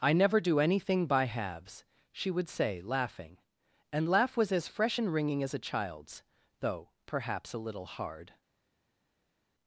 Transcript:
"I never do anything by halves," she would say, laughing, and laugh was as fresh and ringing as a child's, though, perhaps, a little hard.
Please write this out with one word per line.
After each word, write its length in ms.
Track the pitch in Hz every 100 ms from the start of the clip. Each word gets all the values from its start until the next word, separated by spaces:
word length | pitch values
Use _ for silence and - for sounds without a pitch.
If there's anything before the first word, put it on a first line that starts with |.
"I 100 | 131
never 280 | 170 190 214
do 180 | 175 147
anything 460 | 156 190 - 185
by 200 | 160 135
halves," 600 | 110 113 98 85 92 - _ _ _
she 200 | - 190
would 180 | 175 170
say, 320 | - 127 90
laughing, 560 | 95 131 123 - 80 - _ _ _ _ _
and 160 | 151 160
laugh 260 | 185 254
was 160 | - 208
as 160 | 185 -
fresh 320 | - 226 -
and 160 | 220
ringing 300 | 156 151 143
as 100 | 135
a 60 | 135
child's, 640 | - 117 98 78 73 - _ _ _ _
though, 300 | 120 90 - _
perhaps, 480 | - 143 120 98 -
a 60 | 117
little 260 | 110 101
hard. 500 | 92 - 92 80 87 - _ _ _ _ _ _ _ _ _ _ _ _